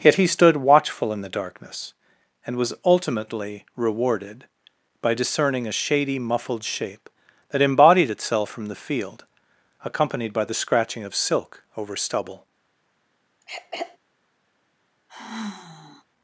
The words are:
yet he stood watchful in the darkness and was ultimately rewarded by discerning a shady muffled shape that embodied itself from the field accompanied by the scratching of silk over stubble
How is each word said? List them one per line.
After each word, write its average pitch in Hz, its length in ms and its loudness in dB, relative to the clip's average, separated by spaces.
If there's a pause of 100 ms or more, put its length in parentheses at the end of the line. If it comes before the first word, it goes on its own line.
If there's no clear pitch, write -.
yet 151 140 8
he 185 100 4
stood 165 320 6
watchful 135 560 2
in 104 80 -6
the 98 80 -10
darkness - 640 -10 (520)
and 123 100 -6
was 123 180 -2 (100)
ultimately 110 800 0 (100)
rewarded 113 720 -2 (540)
by 117 140 2
discerning 127 540 0
a 107 40 -6
shady 139 460 -2
muffled 120 460 -4
shape - 440 -8 (440)
that 135 100 0
embodied 143 480 6
itself 107 400 -2
from 110 180 -10
the 104 80 -8
field 113 500 -8 (600)
accompanied 120 480 -2
by 107 120 0
the 107 100 -6
scratching 117 480 -2
of 101 120 -12
silk - 480 -4 (120)
over 104 220 -8
stubble 95 480 -6 (3750)